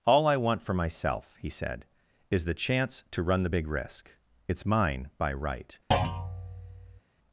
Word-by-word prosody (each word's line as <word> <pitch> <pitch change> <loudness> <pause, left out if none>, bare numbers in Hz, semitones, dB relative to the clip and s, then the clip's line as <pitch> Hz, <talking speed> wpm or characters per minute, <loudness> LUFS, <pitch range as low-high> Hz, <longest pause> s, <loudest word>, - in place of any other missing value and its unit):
"All 150 +2 +9
I 150 -1 +7
want 115 -3 +1
for 100 - -2
myself," 85 -3 -1
he - - -6
said, - - -4 0.5
"is 90 -4 +2
the 85 - 0
chance 130 +9 +1
to - - -1
run 95 +1 +3
the 90 - 0
big 85 -3 0
risk. 75 -1 -4 0.3
It's - - -1
mine 80 -11 +2
by 75 -4 0
right." 70 -2 -6
90 Hz, 155 wpm, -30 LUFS, 80-115 Hz, 0.5 s, All